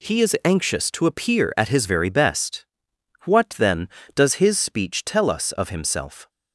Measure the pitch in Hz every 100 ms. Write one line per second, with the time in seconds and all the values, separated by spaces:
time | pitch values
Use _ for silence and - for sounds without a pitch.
0 | - 226 220 - 170 190 - - - -
1 | 165 - - 233 110 - 107 135 98 87
2 | 90 101 139 71 - - _ _ _ _
3 | _ _ - 220 226 - 107 85 87 -
4 | - - 139 - 196 202 - 110 95 -
5 | - 214 175 78 - - 98 85 76 -
6 | 69 - - _ _